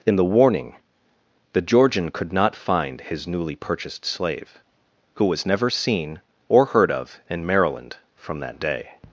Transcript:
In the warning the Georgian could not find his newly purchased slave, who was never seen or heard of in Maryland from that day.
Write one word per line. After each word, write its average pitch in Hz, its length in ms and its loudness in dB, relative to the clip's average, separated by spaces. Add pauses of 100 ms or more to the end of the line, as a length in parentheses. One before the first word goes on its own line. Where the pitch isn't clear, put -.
In 107 120 2
the 92 100 4
warning 98 480 2 (800)
the 95 80 2
Georgian 120 480 2
could 85 240 -8
not 95 220 2
find 76 460 -4
his 78 280 -10
newly 85 280 -4
purchased - 500 -8
slave, - 540 -8 (560)
who 107 100 0
was 87 220 0
never 98 220 0
seen 82 520 -4 (260)
or 131 200 6
heard 98 240 4
of 64 380 -6
in 85 160 -6
Maryland 76 520 0 (200)
from 78 220 -10
that 64 200 -10
day. 69 320 -6 (220)